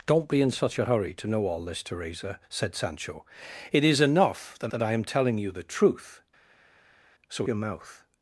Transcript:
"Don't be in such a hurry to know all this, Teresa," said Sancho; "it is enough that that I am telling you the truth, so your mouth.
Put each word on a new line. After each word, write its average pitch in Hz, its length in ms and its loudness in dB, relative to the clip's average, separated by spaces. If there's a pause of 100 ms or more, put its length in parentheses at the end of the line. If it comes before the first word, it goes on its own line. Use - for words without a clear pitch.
"Don't 156 220 2
be 143 120 4
in 135 80 4
such - 300 -2
a 110 60 2
hurry 107 300 0
to - 120 -8
know 107 180 0
all 85 180 -2
this, 85 200 -8
Teresa," 87 560 -8 (100)
said 101 240 -4
Sancho; - 500 -8 (480)
"it 147 120 4
is 151 180 4
enough 147 560 4
that 113 160 -6
that 117 160 -2
I 110 80 0
am 113 140 0
telling 127 340 0
you 98 140 -4
the 92 100 -10
truth, - 580 0 (1080)
so - 160 -4
your 123 80 0
mouth. 104 500 -8 (180)